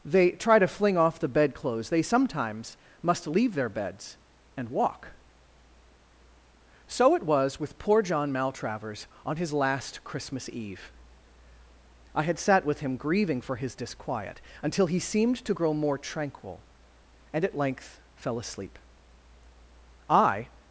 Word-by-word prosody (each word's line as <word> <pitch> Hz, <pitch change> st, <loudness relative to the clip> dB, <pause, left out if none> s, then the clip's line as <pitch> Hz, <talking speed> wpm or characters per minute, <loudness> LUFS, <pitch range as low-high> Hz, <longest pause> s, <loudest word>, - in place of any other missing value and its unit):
They 180 Hz, +3 st, +5 dB
try 220 Hz, +2 st, +6 dB
to 185 Hz, -, +6 dB
fling 205 Hz, 0 st, +1 dB
off 165 Hz, 0 st, +4 dB
the 160 Hz, -, -1 dB
bedclothes, 125 Hz, -7 st, 0 dB
they 165 Hz, -, +3 dB
sometimes 125 Hz, -, 0 dB, 0.2 s
must 175 Hz, -1 st, 0 dB
leave 195 Hz, +11 st, +2 dB
their 135 Hz, -4 st, 0 dB
beds 100 Hz, -, -8 dB, 0.4 s
and -, -, -7 dB
walk. -, -, -2 dB, 1.7 s
So 260 Hz, +7 st, +5 dB
it 355 Hz, -, -2 dB
was 135 Hz, -2 st, +2 dB
with 150 Hz, -2 st, -8 dB
poor 210 Hz, +1 st, +5 dB
John 150 Hz, -8 st, -1 dB
Maltravers 110 Hz, -5 st, -4 dB, 0.2 s
on 155 Hz, -, -3 dB
his 170 Hz, -3 st, -3 dB
last 135 Hz, -3 st, -1 dB
Christmas 130 Hz, -3 st, -8 dB
Eve. 105 Hz, -6 st, -11 dB, 1.2 s
I 155 Hz, -, +1 dB
had 170 Hz, +1 st, -1 dB
sat 190 Hz, 0 st, +4 dB
with 150 Hz, 0 st, -1 dB
him 130 Hz, -3 st, -3 dB
grieving 160 Hz, +1 st, +1 dB
for 130 Hz, +2 st, -6 dB
his 130 Hz, -3 st, -7 dB
disquiet -, -, -8 dB, 0.2 s
until 185 Hz, +6 st, +2 dB
he 180 Hz, +2 st, 0 dB
seemed 230 Hz, +7 st, +1 dB
to 205 Hz, -, +1 dB
grow 170 Hz, -5 st, +1 dB
more 150 Hz, -2 st, 0 dB
tranquil, 145 Hz, 0 st, -8 dB, 0.7 s
and 155 Hz, -, -1 dB
at 195 Hz, -, -1 dB
length 135 Hz, -3 st, -4 dB, 0.2 s
fell -, -, -5 dB
asleep. -, -, -10 dB, 1.3 s
I -, -, +5 dB
150 Hz, 140 wpm, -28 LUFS, 135-185 Hz, 1.7 s, try